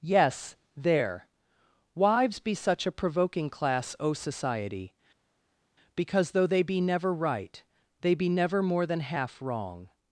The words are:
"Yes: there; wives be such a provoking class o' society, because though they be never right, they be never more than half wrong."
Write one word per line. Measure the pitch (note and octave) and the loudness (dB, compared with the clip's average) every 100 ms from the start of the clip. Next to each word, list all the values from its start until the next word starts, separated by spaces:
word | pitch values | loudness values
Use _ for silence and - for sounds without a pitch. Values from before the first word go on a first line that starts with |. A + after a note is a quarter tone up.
"Yes: | D#3 G3 C#3+ - - - _ | 4 4 4 2 -16 -20 _
there; | - D#3 D#3 G#2+ F2+ - _ _ _ _ _ _ | -4 2 2 0 -4 -14 _ _ _ _ _ _
wives | E3 G3+ A#3 C4 G3+ | 2 2 4 0 -2
be | A3+ | -4
such | G3+ - F3+ F#3 | -2 0 0 -2
a | |
provoking | - F3+ D#3+ F3+ F3 D3+ | -2 -2 0 0 0 -6
class | - C#3+ B2+ - - | -2 0 0 -4 -4
o' | D3+ | -4
society, | D3+ D3+ - C3+ A#2 G2+ G2 F#2+ _ _ _ _ _ _ _ _ _ _ | -2 -6 -6 -4 -4 -4 -8 -10 _ _ _ _ _ _ _ _ _ _
because | - F3 G3 F3 | -6 0 0 2
though | F#3+ F3+ | 2 4
they | F#3 | 2
be | E3+ F#3 | 2 0
never | F3+ F3+ F#3 | 2 0 0
right, | E3+ D#3+ A#2 F#2+ - _ _ _ _ | -2 -2 -2 -6 -16 _ _ _ _
they | F3 | 0
be | E3+ F3+ | 2 2
never | F3 F3 G3 | 2 2 2
more | F#3+ F3 E3+ | 0 0 0
than | E3 | -2
half | C3+ D#3 B2+ - | -2 -4 -4 -6
wrong." | C3 A#2 F#2+ F2 F#2 _ _ | -6 -4 -6 -10 -16 _ _